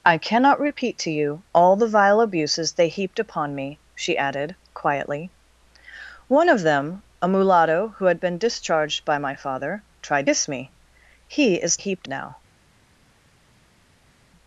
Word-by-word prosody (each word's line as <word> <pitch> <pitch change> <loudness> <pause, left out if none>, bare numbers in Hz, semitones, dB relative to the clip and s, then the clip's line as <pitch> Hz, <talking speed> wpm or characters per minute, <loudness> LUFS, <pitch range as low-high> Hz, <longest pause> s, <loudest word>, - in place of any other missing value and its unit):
"I 175 -2 +6
cannot 245 - +3
repeat 270 -7 -3
to 165 - -3
you 150 +2 -3
all 180 +3 +7
the 235 +3 +2
vile 210 0 +5
abuses 165 -7 0
they 170 +2 +2
heaped 190 +6 -6
upon 150 -9 -4
me," 140 +2 -9
she 170 - -3
added, 140 +5 -3 0.2
quietly. 145 +4 -4 1.0
"One 305 +7 +4
of 270 - +4
them, 155 +5 0 0.2
a 175 - +1
mulatto 185 0 +3
who 195 -3 -7
had 175 -2 +3
been 175 -1 -3
discharged 165 -9 -1
by 150 -2 0
my 140 -1 -5
father, 140 +7 -7 0.2
tried 145 - -2
kiss 300 +2 +2
me. - - -9 0.6
He 240 - +2
is 170 -1 +1
heaped 195 -2 -7
now." - - -10
175 Hz, 145 wpm, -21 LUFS, 150-205 Hz, 1.0 s, all